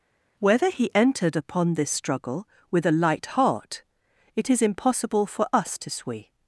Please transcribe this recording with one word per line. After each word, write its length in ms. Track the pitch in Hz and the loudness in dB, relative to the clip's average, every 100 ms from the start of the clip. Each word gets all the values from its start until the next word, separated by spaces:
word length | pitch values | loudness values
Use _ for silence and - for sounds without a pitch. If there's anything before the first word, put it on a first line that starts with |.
| _ _ _ _ | _ _ _ _
Whether 300 | 196 233 370 | 2 4 2
he 240 | - 233 | 0 0
entered 400 | 202 254 - 170 | 4 2 2 0
upon 400 | 151 - 180 175 | -2 -4 -2 0
this 160 | 156 147 | 0 -2
struggle 560 | - - 131 - 139 - _ _ | -4 -4 -4 -4 -8 -10 _ _
with 160 | 175 165 | 0 2
a 60 | |
light 340 | 160 170 156 - | 2 2 0 -4
heart 560 | - 254 113 - - _ _ _ _ _ - | 2 2 0 -8 -18 _ _ _ _ _ -6
it 120 | 208 | 0
is 140 | 254 | 2
impossible 640 | 220 - 262 - - 208 208 | 2 0 -2 -2 -2 0 0
for 220 | - 214 | -2 0
us 240 | 240 - - | 0 0 -10
to 120 | - | -10
sway. 400 | - - 110 - _ | -10 -8 -10 -12 _